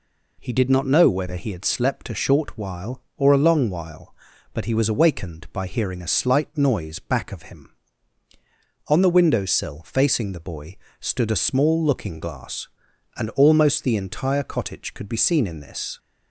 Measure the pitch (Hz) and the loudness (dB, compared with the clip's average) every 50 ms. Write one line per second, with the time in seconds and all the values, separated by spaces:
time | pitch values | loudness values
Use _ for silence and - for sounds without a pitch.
0 | _ _ _ _ _ _ _ - - - 117 131 127 123 131 135 135 135 135 165 | _ _ _ _ _ _ _ -10 -8 -2 2 2 4 4 4 2 4 4 6 6
1 | 175 127 92 95 92 87 87 87 - 110 95 90 - - - - 120 135 - _ | 6 6 4 2 -2 -4 -4 -4 -4 -6 -6 -4 -4 -6 -2 0 0 -2 -2 _
2 | - - 107 - - - 135 151 151 - - - 104 95 90 87 90 110 127 - | -8 -8 -6 -4 2 2 2 2 2 -4 -8 -8 -6 -6 -6 -6 -8 -8 -10 -10
3 | _ _ _ - 139 139 143 139 147 165 165 156 127 104 92 85 82 82 78 76 | _ _ _ 2 4 4 4 6 4 4 4 4 2 0 0 -4 -6 -8 -12 -16
4 | 80 - - _ - - _ _ _ _ _ 113 107 113 113 110 110 107 107 113 | -18 -20 -20 _ -20 -20 _ _ _ _ _ -4 -2 0 0 0 2 0 2 4
5 | 165 165 143 - 95 87 80 80 - - - 98 95 90 - 120 107 92 92 90 | 4 2 2 0 -6 -6 -6 -10 -14 -8 -6 -6 -6 -4 -2 -2 -2 -2 -4 -6
6 | 90 90 - - - 123 127 147 151 _ _ 147 139 139 117 90 78 78 78 - | -6 -4 -4 -2 0 2 0 0 0 _ _ 0 2 2 2 0 -2 -6 -10 -12
7 | - _ 135 117 - - - 87 - - 87 78 69 - _ _ _ _ _ _ | -6 _ -4 -4 -2 -6 -12 -12 -12 -16 -18 -18 -18 -20 _ _ _ _ _ _
8 | _ _ _ _ _ _ _ _ _ _ _ _ _ _ _ _ _ - 147 170 | _ _ _ _ _ _ _ _ _ _ _ _ _ _ _ _ _ 0 2 4
9 | 190 185 165 180 175 160 131 104 95 - - - 101 80 71 78 - - - 131 | 4 4 4 4 4 4 4 2 0 -2 -4 -4 -4 -6 -8 -12 -16 -4 0 2
10 | 143 139 - - 110 98 92 85 - 90 82 73 76 82 90 - - _ _ _ | 2 2 0 -2 -2 -4 -4 -6 -6 -6 -8 -6 -8 -10 -14 -18 -20 _ _ _
11 | - - - - 117 107 110 - - - - 131 143 160 160 165 160 147 131 - | -10 -6 -2 -2 0 0 0 -2 -2 -2 0 2 2 2 2 2 2 0 0 0
12 | - 98 80 80 82 85 73 65 - - - - - _ _ _ _ _ _ _ | -2 -8 -8 -6 -8 -8 -8 -10 -12 -12 -12 -12 -12 _ _ _ _ _ _ _
13 | _ _ _ - 117 107 - - 139 151 156 156 151 147 - - - 135 113 104 | _ _ _ -6 -6 -4 2 4 6 6 6 6 4 4 2 0 0 0 0 0
14 | 95 92 - - - 131 139 143 135 - - 120 110 - 95 - - - - - | -2 -4 -8 -4 -2 -2 -2 -2 -4 -4 -4 -6 -4 -6 -10 -10 -12 -14 -10 -10
15 | 107 101 117 110 - - 180 156 117 90 82 78 73 - - - - - - - | -8 -6 -4 -2 0 2 2 2 2 0 -4 -8 -12 -12 -10 -10 -10 -10 -12 -14
16 | _ _ _ _ _ _ | _ _ _ _ _ _